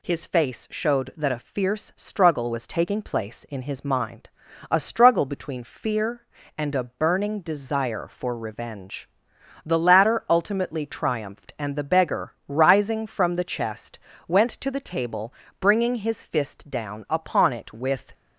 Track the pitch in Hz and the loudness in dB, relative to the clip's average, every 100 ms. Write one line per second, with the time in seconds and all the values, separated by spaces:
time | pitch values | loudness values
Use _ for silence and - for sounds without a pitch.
0 | - 156 - 170 139 127 - - 156 139 | -2 -4 0 0 0 -4 -8 -4 0 0
1 | 131 - 147 127 - - 190 208 - - | -2 -4 -4 -4 -6 -2 -2 -2 -6 -6
2 | - - 233 165 120 117 - - 175 208 | -8 6 6 6 -2 -2 -2 0 0 -2
3 | 208 131 104 - - 135 127 135 139 131 | -2 -4 -2 -8 -6 -8 -6 -6 -2 -2
4 | 110 107 - _ - - - 160 - - | -2 -8 -20 _ -20 -20 -2 0 0 6
5 | 247 214 135 135 - 127 120 - 220 214 | 6 6 -2 -4 -6 -8 -10 -8 -4 -2
6 | 220 240 _ - - - 147 135 123 _ | -2 -6 _ -20 -16 -4 -2 -2 -4 _
7 | 160 185 208 214 165 151 135 143 127 107 | 0 2 0 -4 -4 -6 -2 -2 0 -4
8 | 71 - 123 120 113 104 120 107 92 - | -8 -6 -4 -4 -6 -6 -8 -8 -10 -14
9 | - _ _ _ - - 156 165 170 185 | -14 _ _ _ -20 -18 -2 0 6 8
10 | 208 226 - 170 - 196 185 160 147 - | 6 2 2 2 2 -4 -2 -4 -6 -2
11 | 147 120 104 101 - - 143 143 143 180 | -2 -2 -6 -12 -20 -6 -4 -4 2 2
12 | 180 110 90 _ - 147 160 202 202 220 | 4 -2 -6 _ -4 4 6 6 4 -4
13 | 220 - 175 175 175 - 117 104 - - | -4 0 0 0 -4 -4 -4 -4 -10 -14
14 | - - - 180 233 - 277 247 - 170 | -20 -20 0 2 2 -2 -6 -6 -6 -4
15 | 123 110 110 - - _ 190 214 240 247 | -4 -4 -8 -12 -20 _ 2 4 2 0
16 | 208 220 - 160 143 - 143 131 107 107 | -2 -4 -2 -2 -2 -6 -6 -6 -6 -10
17 | - 160 - 214 170 120 - 113 131 135 | -4 -4 0 2 2 0 -10 -6 -4 -4
18 | - - _ | -6 -20 _